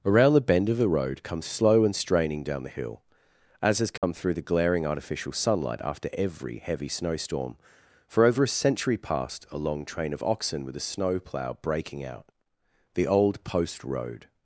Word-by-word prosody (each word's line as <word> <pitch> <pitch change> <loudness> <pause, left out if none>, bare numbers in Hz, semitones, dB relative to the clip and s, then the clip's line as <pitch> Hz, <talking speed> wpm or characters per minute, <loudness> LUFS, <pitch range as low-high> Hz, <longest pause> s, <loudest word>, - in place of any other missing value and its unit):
Around 120 +8 +7
the 150 - +8
bend 100 -5 +3
of 115 +1 +1
the 120 - +5
road 70 -6 0
comes 80 -1 -7
slow 110 0 +5
and 105 -2 +3
straining 80 -6 +1
down 70 -2 -5
the 65 - -9
hill, - - -9 0.6
as 105 0 +4
has 115 -2 0
come 90 -2 -2
through 90 +2 -1
the 85 - -6
glaring 85 0 +2
artificial 75 -3 -4
sunlight - - 0
after - - -5
every 85 -10 -4
heavy 70 - -5
snowstorm 70 -6 -4 0.5
for 115 - +6
over 120 +3 +5
a 140 - +5
century 130 -1 +2
past, 65 -9 -5
a 70 - -7
long 75 -1 -3
train 80 -1 -5
of 75 - -6
oxen 70 - -1
with 65 - -11
a - - -4
snow 95 -2 -1
plough 70 -8 -7
"breaking 70 0 -4
out" 65 -1 -11 0.7
the 90 - +2
old 100 +1 +3
post 85 -3 -2
road. 60 -3 -6
85 Hz, 185 wpm, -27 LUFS, 70-100 Hz, 0.7 s, the